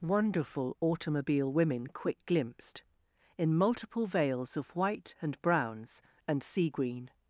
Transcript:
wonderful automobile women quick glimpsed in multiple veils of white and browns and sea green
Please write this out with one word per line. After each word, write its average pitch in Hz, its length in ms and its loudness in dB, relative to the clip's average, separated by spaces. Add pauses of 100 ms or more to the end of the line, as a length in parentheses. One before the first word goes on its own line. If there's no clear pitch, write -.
wonderful 170 760 0
automobile 147 720 0
women 139 360 2
quick - 380 -6
glimpsed - 580 -2 (520)
in 160 200 2
multiple 226 500 0
veils 139 500 0
of 151 200 -6
white 190 440 -4
and 147 220 -4
browns 117 600 0 (260)
and 143 160 0
sea 170 260 0
green 123 420 -4 (200)